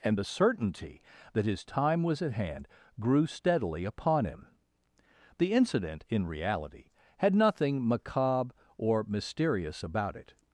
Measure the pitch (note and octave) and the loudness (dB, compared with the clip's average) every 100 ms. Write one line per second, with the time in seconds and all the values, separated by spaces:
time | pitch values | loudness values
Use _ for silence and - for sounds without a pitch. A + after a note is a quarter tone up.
0 | A2+ G#2 G2 - G#3 A#3+ G#2+ - D2+ B1 | 2 0 -2 2 2 2 -4 -4 -12 -16
1 | _ - - A2 G#2+ G2 - - D3 E3+ | _ -20 -4 -2 0 -2 -4 0 0 2
2 | E3+ D3+ E3 A2+ F2+ C#2 - - _ - | 0 -2 -2 -2 -4 -6 -14 -20 _ -4
3 | A2+ C#3+ D#3+ - F3+ E3+ F#2+ D#2+ F#2 - | 2 4 2 0 2 2 0 -2 -6 -2
4 | E3 D#3 F#2+ - - _ _ _ _ _ | 0 2 0 -4 -18 _ _ _ _ _
5 | _ _ - - F3 A#3 B3 A#2+ E2 D#2 | _ _ -20 -2 2 4 2 2 -2 -8
6 | - A2 F2 D2+ F2 G2 D2+ - - _ | -2 -2 -2 -2 -2 -2 -4 -14 -20 _
7 | _ _ G3+ G3 G#3+ - C#3+ C#3 A#2 A#2 | _ _ 2 4 4 2 -2 0 0 0
8 | - C#3 C3 C3 B2+ _ _ - A2 A2 | 0 0 0 0 -2 _ _ -4 0 0
9 | G#2+ G2+ - - D#3+ G#2+ D#2 - G2 G#2+ | 0 -4 -4 -2 0 0 -4 -8 -6 -4
10 | G2+ F#2 - _ _ | -4 -8 -18 _ _